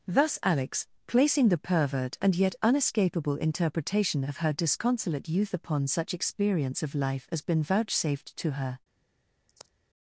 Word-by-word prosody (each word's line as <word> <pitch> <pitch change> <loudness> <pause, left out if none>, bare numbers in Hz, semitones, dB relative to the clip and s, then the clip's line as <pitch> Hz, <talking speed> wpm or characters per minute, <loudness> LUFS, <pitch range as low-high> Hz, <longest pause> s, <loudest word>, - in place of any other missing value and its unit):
Thus 285 - +2
Alex, 145 -9 0 0.2
placing 270 -1 +5
the 175 - +3
pervert 140 -7 -1
and 195 -2 +3
yet 190 +3 +2
unescapable 200 - +2
interpretation 160 +1 0
of 140 +1 -6
her 160 -2 +1
disconsolate 170 - -1
youth 195 +5 0
upon 155 -5 -2
such 165 +6 -1
experience 180 -7 -1
of 150 -1 -5
life 135 -2 -2
as 165 - -2
been 160 +1 0
vouchsafed 160 -4 0
to 160 - -2
her. 130 -2 -5
165 Hz, 140 wpm, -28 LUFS, 145-195 Hz, 0.2 s, placing